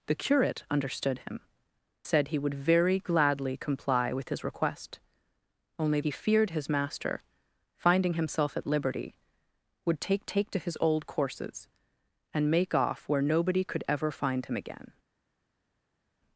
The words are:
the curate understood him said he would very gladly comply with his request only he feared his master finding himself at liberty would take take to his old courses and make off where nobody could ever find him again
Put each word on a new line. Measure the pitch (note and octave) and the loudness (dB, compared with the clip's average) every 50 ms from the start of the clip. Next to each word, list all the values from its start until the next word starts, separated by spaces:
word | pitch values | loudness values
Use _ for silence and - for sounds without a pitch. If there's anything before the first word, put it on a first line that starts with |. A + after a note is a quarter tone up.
| _ | _
the | - D#3 | -2 -4
curate | - - - C#4+ C#4+ F#3+ - - - - _ | -2 2 2 4 4 4 2 0 -4 -4 _
understood | - D3 - B2+ - - - C#3 C3 B2+ | 0 0 0 -2 -6 -2 -2 -2 -2 -2
him | - - A2 - _ _ _ _ _ _ _ _ _ _ _ _ _ | -6 -10 -12 -12 _ _ _ _ _ _ _ _ _ _ _ _ _
said | - - D3+ C#3 C#3 | 2 2 2 2 2
he | D3+ C#3+ | -2 -2
would | C#3+ D3 C#3+ | 0 -2 -4
very | C#3 C3+ D#3+ E3 E3+ F3 F#3 F#3+ F#3+ | -2 2 4 4 6 6 4 2 0
gladly | - - E3+ E3 D3 C#3+ C#3+ C#3 C#3 C3+ C3 | 0 0 2 4 4 4 2 0 -2 -4 -4
comply | - - - C#3 - - - C3 B2 B2 B2 | -4 -2 -4 -4 -2 0 0 2 2 2 0
with | C3+ C3+ C3+ - | -2 -4 -4 -4
his | - - - | -6 -4 -4
request | C#3 - - D#3 D3+ D3+ - - - - - _ _ _ _ _ _ _ _ _ _ _ _ _ _ _ - | -8 -4 -2 -2 -2 -2 -6 -16 -18 -18 -20 _ _ _ _ _ _ _ _ _ _ _ _ _ _ _ -2
only | D#3 D3+ D3+ D3 | 0 2 2 2
he | C#3+ D3 | 0 -2
feared | - - - G#3+ G#3+ G#3+ A3 - | -4 -2 0 2 4 4 2 2
his | E3 D#3+ C#3+ - | 0 -4 -2 0
master | D3 C#3+ C#3+ C#3+ - - - - G1+ - _ _ _ _ _ _ _ _ _ _ _ | 0 0 0 -2 -6 -6 -4 -4 -4 -4 _ _ _ _ _ _ _ _ _ _ _
finding | _ - F3 F3+ F#3+ F3+ F3 E3 | _ 4 4 4 6 2 2 0
himself | E3+ D#3+ D3+ - - D3 D3 - | 0 -2 -2 0 0 0 0 -2
at | - - | -4 -2
liberty | - C#3 D3 C#3+ C3+ - - - - _ _ _ _ _ _ _ _ _ _ _ _ _ _ _ | 0 -2 0 0 -2 -4 -4 -8 -8 _ _ _ _ _ _ _ _ _ _ _ _ _ _ _
would | E3+ D#3+ - | -2 -2 -2
take | - - G3 G3+ _ | 0 -2 -2 -2 _
take | - - G3+ G3+ _ | -2 -2 -2 -2 _
to | - F3+ | -4 -4
his | - F3 D#3+ - | -4 -4 -4 0
old | - D#3+ D#3 D#3 D3+ | 0 2 2 0 -2
courses | - - - C#3 C3 - - - - - - - _ _ _ _ _ _ _ _ _ _ _ _ _ - | -4 -2 -2 -2 -2 -2 -8 -10 -10 -10 -14 -20 _ _ _ _ _ _ _ _ _ _ _ _ _ -2
and | D#3 D3+ D3 | 0 2 4
make | D#3+ E3+ F#3 _ - | 2 2 2 _ 2
off | C#3+ B2 - D3 - - | 2 2 2 -2 -6 -4
where | - D3 C#3 | -2 0 0
nobody | C#3 D3 D#3 E3 E3+ F3+ F3 F#3+ F#3 | 2 2 2 2 0 0 0 0 -2
could | - - D3+ - | -2 -6 -6 -2
ever | - D3 C#3+ D#3 D#3 | -2 -2 -2 -2 -4
find | - - - C3 C3 B2+ B2+ | -4 -2 -2 -2 -2 -2 -4
him | - A#2+ | -4 -6
again | G#2 - - - - - - _ _ _ _ _ _ _ _ _ _ _ _ _ _ _ _ _ _ _ _ _ _ _ _ _ _ _ _ _ | -6 -6 -8 -12 -12 -14 -18 _ _ _ _ _ _ _ _ _ _ _ _ _ _ _ _ _ _ _ _ _ _ _ _ _ _ _ _ _